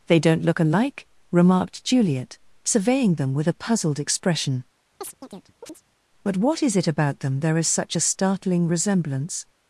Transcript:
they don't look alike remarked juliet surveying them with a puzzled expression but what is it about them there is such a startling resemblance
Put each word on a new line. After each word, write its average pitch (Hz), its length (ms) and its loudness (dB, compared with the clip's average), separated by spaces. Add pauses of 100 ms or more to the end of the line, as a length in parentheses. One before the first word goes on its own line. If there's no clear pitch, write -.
they 165 120 6
don't 160 240 2
look 165 160 0
alike 180 480 0 (240)
remarked 180 520 2
juliet 170 540 0 (280)
surveying 220 500 2
them 139 180 -2
with 147 140 0
a 170 60 0
puzzled 160 460 -2
expression 143 640 -2 (1600)
but 190 140 -2
what 277 260 0
is 247 120 0
it 180 120 2
about 151 320 0
them 135 220 -2
there 160 160 0
is 165 100 0
such - 300 -2
a 170 40 -2
startling 185 680 0
resemblance 165 760 -2 (240)